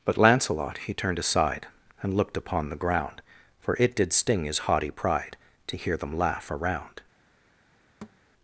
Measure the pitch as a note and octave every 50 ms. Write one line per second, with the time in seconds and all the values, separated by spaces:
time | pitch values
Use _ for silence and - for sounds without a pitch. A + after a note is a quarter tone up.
0 | _ - F#2+ G2+ G#2+ A2 A#2+ B2 - - G#2 D#2 D2 C2+ - - - - G2 -
1 | - G2 F2 E2 E2 - - F2 D#2 D2 C#2 C#2+ - - - _ _ _ - _
2 | - G2 F#2+ G2+ G2+ - - - - - F#2+ E2 D2+ D2 D2+ D2+ - F2 F2 E2
3 | D2 - - - _ _ - - - _ _ _ - - - - B2 A#2+ - -
4 | F#2+ E2+ - - - - A#2 F#2 D#2 D2 D#2 - - - E2+ D2+ D2+ C#2+ - -
5 | - F#2+ D#2+ D2+ - - - _ _ _ _ _ _ - - - - F#2+ E2+ D#2
6 | - C#2+ D#2 E2 F2 E2 - - - - E2+ C#2+ E2+ F#2 F2+ D2 - - _ -
7 | - _ _ _ _ _ _ _ _ _ _ _ _ _ _ _ _ _ _ _
8 | - - _ _ _ _ _ _